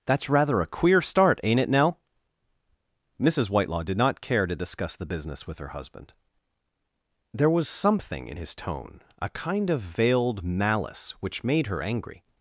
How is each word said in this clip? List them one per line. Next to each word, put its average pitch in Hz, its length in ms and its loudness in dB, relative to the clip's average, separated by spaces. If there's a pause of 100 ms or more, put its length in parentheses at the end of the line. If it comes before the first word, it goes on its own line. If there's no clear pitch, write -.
That's 135 240 0
rather 143 320 4
a 82 60 0
queer 180 340 4
start, 185 420 4
ain't 113 160 4
it, 131 100 0
Nell?" 143 300 4 (1200)
Missus 131 320 2
Whitelaw 85 340 0
did 95 140 -2
not 131 240 0
care 107 240 0
to 87 100 -4
discuss 87 400 -6
the 87 100 -8
business 78 400 -8
with 80 120 -12
her 71 120 -12
husband. - 440 -14 (1200)
There 143 160 2
was 165 180 0
something 120 600 -2
in 69 100 -10
his 82 200 -8
tone, 69 460 -8 (200)
a - 100 -4
kind 190 400 -2
of 139 100 0
veiled 113 640 0
malice, 101 760 -2
which - 220 -8
made 139 240 0
her 90 140 -4
angry. 98 420 -6 (180)